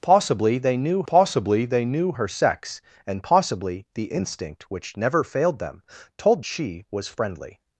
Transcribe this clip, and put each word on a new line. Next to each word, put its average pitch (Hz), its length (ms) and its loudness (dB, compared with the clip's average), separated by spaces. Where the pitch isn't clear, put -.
Possibly 123 560 4
they 127 200 0
knew 170 280 -2
possibly 120 580 4
they 123 200 0
knew 156 280 -2
her 120 160 -4
sex - 520 -2
and 98 180 -6
possibly 98 720 0
the 110 100 -4
instinct 92 640 -8
which - 260 -10
never 131 280 2
failed 147 340 -2
them 80 240 -10
told 202 280 2
she 95 460 -6
was 101 160 -6
friendly. 90 540 -6